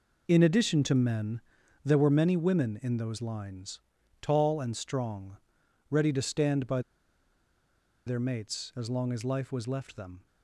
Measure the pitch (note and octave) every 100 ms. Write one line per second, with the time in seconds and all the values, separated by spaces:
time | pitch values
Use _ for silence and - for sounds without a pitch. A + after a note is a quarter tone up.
0 | _ _ - E3+ E3+ D#3+ - D#3 C3+ C3+
1 | B2 A2+ G#2+ A#2 _ _ _ _ C3+ D3
2 | D3 D3 E3 F3+ E3+ F#3 A#2+ G#2 B2+ A#2
3 | A2+ G#2+ A#2 A2 G2 F#2+ F#2+ - _ _
4 | _ _ - D3+ D3+ D#3 B2 G#2+ - C3+
5 | A#2 G2+ G2 G2 _ _ _ _ _ D3
6 | D3+ C3+ - - D3 C#3+ A#2+ C3 - _
7 | _ _ _ _ _ _ _ _ _ _
8 | - A#2+ B2 A#2+ G#2 - - - A2+ B2+
9 | B2+ A#2+ B2 C3+ C3 B2+ A2+ C3+ - -
10 | F#2 F2+ _ _